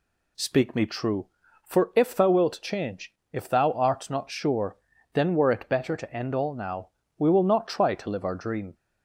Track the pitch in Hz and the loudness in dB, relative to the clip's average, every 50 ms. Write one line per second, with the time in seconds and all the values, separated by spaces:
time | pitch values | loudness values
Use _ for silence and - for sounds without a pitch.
0 | _ _ _ _ _ _ _ - - - - 139 120 - - 117 107 107 - - | _ _ _ _ _ _ _ -10 -8 0 2 2 2 2 0 -2 -2 -2 -2 -4
1 | - 113 104 98 90 _ _ _ _ _ _ _ _ - - 185 180 - _ 233 | -2 0 0 -2 -4 _ _ _ _ _ _ _ _ 0 2 2 2 4 _ 2
2 | 240 240 - - 190 190 185 180 175 156 - - - - - 202 165 120 92 - | 2 2 2 2 4 4 6 4 4 2 0 -6 -10 -8 -6 -4 -4 -6 -6 -10
3 | - - _ _ _ _ - 127 - - 127 127 139 156 - 123 127 131 135 - | -16 -20 _ _ _ _ -10 -10 -6 0 2 2 2 2 2 2 2 2 2 0
4 | - - 139 139 - - - - - 151 131 113 104 95 - _ _ _ _ _ | -4 -6 -6 -6 -6 -8 -10 -2 0 0 0 2 -2 -4 -6 _ _ _ _ _
5 | _ _ _ 143 147 180 180 156 147 131 120 107 - _ 135 127 - - 160 - | _ _ _ 0 0 2 2 4 4 4 2 0 0 _ -2 -2 -2 -4 -6 -6
6 | - - - 117 123 131 131 131 139 151 143 123 104 92 92 92 92 _ _ _ | -6 -8 -6 -6 -4 -2 -2 -2 -2 -4 -6 -8 -6 -6 -6 -8 -10 _ _ _
7 | _ _ _ _ 147 156 180 196 185 185 214 226 220 - - - 196 135 101 - | _ _ _ _ 4 6 6 6 6 4 2 2 0 -6 -2 0 0 0 0 -4
8 | - 107 101 98 95 92 92 92 - 113 113 107 101 92 85 _ _ _ _ _ | -6 -6 -6 -4 -4 -4 -6 -6 -6 -6 -6 -6 -6 -10 -14 _ _ _ _ _